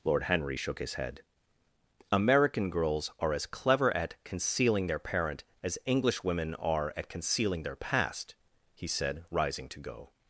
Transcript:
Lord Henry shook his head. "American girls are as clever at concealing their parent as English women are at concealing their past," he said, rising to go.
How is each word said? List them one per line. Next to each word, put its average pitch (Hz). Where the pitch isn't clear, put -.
Lord 73
Henry 71
shook -
his 67
head. 65
"American 117
girls 80
are 80
as 71
clever 131
at 82
concealing 104
their 80
parent 80
as 92
English 127
women 82
are 80
at -
concealing 90
their 71
past," -
he -
said, 78
rising 73
to 76
go. 60